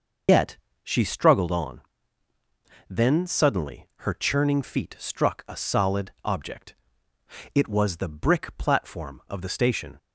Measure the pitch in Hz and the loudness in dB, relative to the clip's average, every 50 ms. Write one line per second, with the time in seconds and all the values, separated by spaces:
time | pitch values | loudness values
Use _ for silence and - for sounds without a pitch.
0 | _ _ _ _ _ - 185 110 76 - - _ _ _ _ _ _ - - 123 | _ _ _ _ _ 6 6 6 4 0 -8 _ _ _ _ _ _ -4 0 0
1 | 107 - - - - 165 139 98 90 80 90 85 78 65 64 - _ _ _ _ | 0 0 -2 4 6 6 6 6 4 0 0 -2 -2 -4 -8 -16 _ _ _ _
2 | _ _ _ _ _ _ _ _ _ _ _ _ _ _ - - _ _ 95 95 | _ _ _ _ _ _ _ _ _ _ _ _ _ _ -20 -20 _ _ 0 2
3 | 117 127 143 170 180 170 - - 156 143 107 92 76 69 60 58 - _ _ _ | 2 4 4 2 0 -2 0 2 2 2 2 0 -4 -4 -8 -14 -20 _ _ _
4 | - 104 90 _ - - - 139 147 143 143 143 135 - - 135 87 - - - | -6 -6 -4 _ -4 -2 0 2 2 2 0 0 -2 -2 -6 -6 -6 -6 -12 -14
5 | - - - - 156 110 - - - - 95 - - - - 113 98 98 98 101 | -14 -14 -4 0 0 0 0 -4 -16 -14 -12 -10 -6 -2 0 2 2 2 0 -2
6 | 98 - _ _ - 107 98 82 - - - - _ - _ _ _ _ _ _ | -4 -6 _ _ -4 -4 -4 -4 -6 -12 -14 -14 _ -20 _ _ _ _ _ _
7 | _ _ _ _ _ _ - - - - _ 139 139 - 101 104 104 101 87 - | _ _ _ _ _ _ -20 -20 -20 -2 _ 0 0 2 2 2 2 2 0 -4
8 | 95 82 76 76 - 139 175 160 - - - - - - 143 - - - - 90 | -6 -6 -6 -2 2 2 2 2 0 -12 -10 -6 0 0 0 0 -2 -6 -10 -8
9 | 78 69 71 - _ _ 101 95 87 87 - - 123 127 117 - - 73 67 - | -8 -8 -10 -14 _ _ -10 -8 -6 -8 -2 0 0 0 0 -2 -8 -12 -16 -18
10 | _ _ | _ _